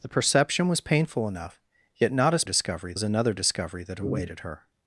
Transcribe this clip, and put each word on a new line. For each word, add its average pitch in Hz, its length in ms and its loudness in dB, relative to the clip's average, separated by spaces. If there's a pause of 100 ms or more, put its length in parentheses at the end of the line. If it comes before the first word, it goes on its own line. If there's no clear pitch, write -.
The - 80 -12
perception 143 580 2
was 175 140 0
painful 151 460 0
enough, 85 340 -8 (340)
yet 120 160 4
not 135 220 4
as 165 100 2
discovery 90 500 -4
as 104 100 -4
another 107 300 2
discovery 92 520 -4
that 92 140 -10
awaited 87 420 -4
her. 80 260 -12 (200)